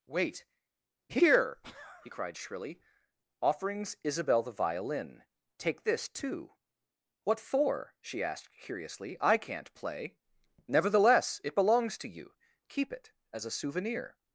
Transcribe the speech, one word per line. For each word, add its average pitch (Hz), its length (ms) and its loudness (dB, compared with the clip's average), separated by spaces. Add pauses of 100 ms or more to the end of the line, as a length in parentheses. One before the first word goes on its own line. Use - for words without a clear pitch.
"Wait!" 151 400 -4 (640)
"Here," 226 520 4 (420)
he 113 60 -16
cried 90 300 -8
shrilly, 104 460 -8 (600)
offerings 196 640 -2
Isabel 135 400 2
the 117 80 -8
violin. 92 720 -4 (340)
"Take - 260 -2
this, - 260 0
too!" 190 420 -8 (720)
"What 220 160 2
for?" 269 640 0
she 110 220 -6
asked, 78 340 -4
curiously. 98 600 -10
"I 202 180 4
can't 98 360 -8
play." 90 440 -8 (500)
"Nevertheless, 202 760 4
it 147 120 -4
belongs 220 440 2
to - 80 -10
you. 165 260 -14 (340)
Keep - 240 -4
it, - 200 -12 (200)
as 110 140 -10
a 113 60 -8
souvenir!" 160 680 -6 (160)